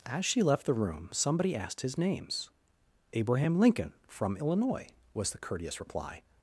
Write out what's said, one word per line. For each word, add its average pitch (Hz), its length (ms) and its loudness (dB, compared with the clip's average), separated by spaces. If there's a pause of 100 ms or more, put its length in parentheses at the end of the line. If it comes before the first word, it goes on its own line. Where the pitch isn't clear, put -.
As 147 200 -6
she - 180 2
left 139 220 4
the 143 80 2
room 85 380 -2
somebody 160 440 0
asked 107 260 -6
his 131 160 -4
names. - 520 -2 (640)
"Abraham 127 460 2
Lincoln, 220 340 4 (140)
from 98 300 -2
Illinois," 185 500 -2 (260)
was 104 180 -2
the - 60 -14
courteous 85 440 -8
reply. 73 440 -10 (200)